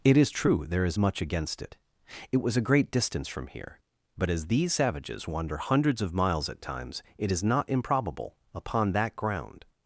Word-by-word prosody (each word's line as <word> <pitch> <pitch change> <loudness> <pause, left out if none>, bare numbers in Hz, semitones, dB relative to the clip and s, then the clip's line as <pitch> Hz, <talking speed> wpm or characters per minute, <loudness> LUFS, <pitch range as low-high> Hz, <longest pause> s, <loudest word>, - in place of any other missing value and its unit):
"It 135 +1 +8
is 145 -2 +8
true 75 - +2
there 90 +2 +1
is 90 +4 -1
much 100 -2 +1
against 80 -5 -3
it. - - -13 0.6
It 130 - +5
was 120 -2 -1
a - - +5
great 140 +4 +4
distance 125 -3 0
from - - -8
here, - - -14 0.4
but 95 -1 -1
as 80 -2 -2
these 165 - +2
savages 100 - -1
wander 80 -2 -4
hundreds 135 - +2
of 90 -4 -3
miles 90 -6 +1
at - - -11
times, 60 -1 -8 0.2
it 105 -2 -1
is 95 +1 0
not 120 +7 +2
improbable, 130 +1 -1 0.2
upon 110 -4 0
that 105 +2 0
ground. 105 -4 -5
105 Hz, 195 wpm, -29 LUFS, 85-130 Hz, 0.6 s, It